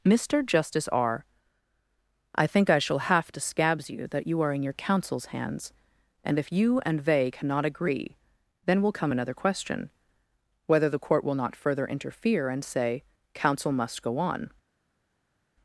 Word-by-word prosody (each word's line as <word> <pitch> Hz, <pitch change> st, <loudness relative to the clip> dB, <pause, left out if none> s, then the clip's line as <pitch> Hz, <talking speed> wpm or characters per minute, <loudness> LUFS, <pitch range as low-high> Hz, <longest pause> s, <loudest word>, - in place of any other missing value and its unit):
Mister 235 Hz, +9 st, +5 dB
JUSTICE 160 Hz, -, +1 dB
R: 120 Hz, -2 st, 0 dB, 1.1 s
I -, -, +4 dB
think 200 Hz, +3 st, +5 dB
I 150 Hz, -, +7 dB
shall 135 Hz, +3 st, 0 dB
have 170 Hz, -2 st, +4 dB
to -, -, -10 dB
scabs 160 Hz, 0 st, +1 dB
you -, -, -9 dB
that 145 Hz, -1 st, -4 dB
you 165 Hz, 0 st, 0 dB
are 150 Hz, -2 st, +2 dB
in 140 Hz, -1 st, -2 dB
your 135 Hz, 0 st, -3 dB
counsel's 185 Hz, -7 st, -1 dB
hands, 60 Hz, -1 st, -7 dB, 0.5 s
and 150 Hz, -, +1 dB
if 150 Hz, -, -6 dB
you 230 Hz, +8 st, +4 dB
and 160 Hz, -, -1 dB
they 140 Hz, -4 st, +3 dB
cannot 140 Hz, +3 st, -2 dB
agree, 150 Hz, -1 st, -2 dB, 0.5 s
then 185 Hz, +2 st, +4 dB
will 210 Hz, +1 st, +2 dB
come 160 Hz, -6 st, -1 dB
another 125 Hz, -1 st, -2 dB
question 195 Hz, +6 st, -2 dB, 0.8 s
whether 155 Hz, -1 st, +5 dB
the 150 Hz, -, -2 dB
Court 155 Hz, -2 st, +2 dB
will 145 Hz, -, 0 dB
not 125 Hz, -3 st, -3 dB
further 140 Hz, -2 st, -1 dB
interfere 140 Hz, +3 st, -1 dB
and 130 Hz, +2 st, -4 dB
say 120 Hz, -2 st, -2 dB, 0.3 s
counsel 145 Hz, 0 st, +1 dB
must 115 Hz, -3 st, -2 dB
go -, -, -2 dB
on. -, -, -3 dB
150 Hz, 165 wpm, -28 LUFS, 135-170 Hz, 1.1 s, I